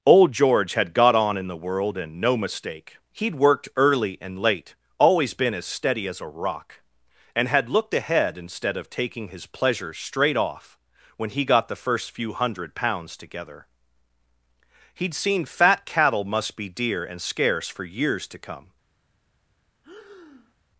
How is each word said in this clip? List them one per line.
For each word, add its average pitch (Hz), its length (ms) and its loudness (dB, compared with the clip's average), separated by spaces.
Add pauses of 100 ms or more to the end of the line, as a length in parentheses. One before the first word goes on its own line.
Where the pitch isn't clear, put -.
Old 175 280 8
George 117 420 2
had 92 220 -2
got 120 180 6
on 104 240 2
in 92 100 -6
the 85 160 -10
world 95 320 -4
and 82 240 -10
no 120 160 2
mistake. 92 580 -8 (180)
He'd 208 240 -6
worked 135 420 4
early 131 420 2
and 92 200 -10
late, 104 340 -2 (240)
always 156 380 4
been 123 180 0
as 92 140 -8
steady 117 400 -4
as 90 120 -8
a 85 80 -10
rock, 80 540 -6 (540)
and 120 120 2
had 123 220 2
looked 208 240 0
ahead 127 420 0
instead 90 420 -6
of 85 120 -10
taking 120 380 -6
his 90 180 -14
pleasure 107 480 -2
straight 139 440 0
off 85 420 -4 (380)
when 110 120 -6
he 131 160 -4
got 123 220 4
the 104 80 -6
first - 340 -4
few 113 240 -8
hundred 95 400 -4
pounds 95 420 -6
together. 78 520 -14 (1300)
He'd 175 180 -4
seen 196 320 0
fat 185 400 4
cattle 127 380 2
must 104 320 -2
be 104 120 -8
dear 95 380 -4
and 90 160 -12
scarce 107 460 -2
for - 160 -10
years 101 460 -4
to 98 100 -16
come. 73 320 -14 (2000)